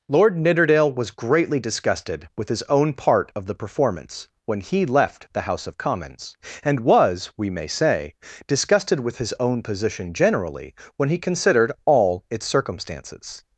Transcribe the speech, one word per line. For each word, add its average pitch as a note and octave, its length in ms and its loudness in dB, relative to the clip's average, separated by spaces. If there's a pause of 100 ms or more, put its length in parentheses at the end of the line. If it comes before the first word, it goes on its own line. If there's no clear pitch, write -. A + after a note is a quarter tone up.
Lord D#3+ 260 4
Nidderdale D#3 560 4
was A#2+ 200 -4
greatly C#3+ 480 0
disgusted G#2 760 -4
with A2 140 -6
his A2+ 140 -2
own C#3+ 300 2
part A#2 420 2
of G2+ 100 -8
the G2 100 -6
performance G2 720 -4 (180)
when G#2 140 -2
he F#3 260 -2
left B2+ 480 0
the G2+ 80 -4
House F2+ 260 -6
of D#2+ 100 -12
Commons, E2+ 580 -8 (280)
and C#3+ 180 0
was, A#2+ 560 2
we G#2 120 -2
may E2 180 -6
say, E2 480 -2 (320)
disgusted F#3+ 520 0
with A#2 200 -6
his A2 200 -4
own B2 240 0
position G2 500 -4
generally, E2+ 600 -2 (240)
when C#3 120 0
he E3+ 80 0
considered E3+ 540 2 (140)
all G2 460 2
its A2+ 160 -6
circumstances. - 960 -6 (140)